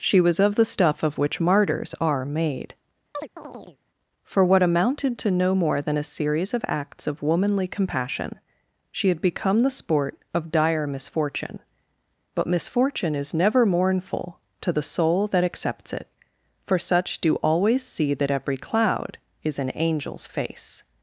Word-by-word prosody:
She 190 - +5
was 175 -1 +3
of 205 +1 +4
the 225 - +5
stuff 170 -9 +1
of 150 -1 -1
which 145 +1 0
martyrs 190 +4 +2
are 145 -5 +1
made. 150 -1 -3 1.5
For 190 - +3
what 190 +1 +5
amounted 235 +10 +2
to 210 - +2
no 185 +1 +2
more 160 -5 +1
than 150 +1 -1
a 150 0 -3
series 155 +8 -1
of 240 - -1
acts 145 -1 -5
of 145 0 -5
womanly 190 +5 +2
compassion 180 -10 -3 0.5
she 195 - 0
had 175 -3 +1
become 195 +4 +1
the 265 +3 +4
sport 150 - -1 0.2
of 165 -1 -3
dire 155 -1 +2
misfortune; 140 +1 -4 0.8
but - - 0
'misfortune 180 - 0
is 140 +2 -5
never 215 +9 +4
mournful 185 -1 -1 0.2
to 175 - 0
the 150 -2 -1
soul 165 +6 +2
that 185 -3 +2
accepts 180 - -4
it; - - -7 0.6
for 190 -2 +3
such 175 +1 0
do 160 - +3
always 210 +11 +2
see 150 - -1
that 140 0 -1
every 140 0 -1
cloud 225 - -1 0.2
is 155 -2 -2
an 130 -2 -2
angel's 160 -2 -2
face.' - - -7
170 Hz, 155 wpm, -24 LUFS, 150-190 Hz, 1.5 s, She